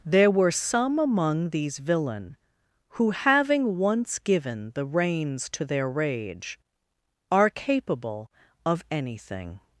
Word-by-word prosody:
There 195 +5 +7
were 190 -3 +4
some 250 - +1
among 175 - +1
these 150 -3 -4
villain 135 - -3 0.6
who, 230 -2 +2
having 275 -2 +3
once 215 +5 0
given 125 - -2
the 140 - -3
reins 155 -3 -2
to - - -4
their 140 -3 -2
rage, 120 - -5 0.7
are 200 +3 +6
capable 140 - -4 0.4
of 170 +2 0
anything. 105 - -8
160 Hz, 115 wpm, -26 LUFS, 130-205 Hz, 0.7 s, There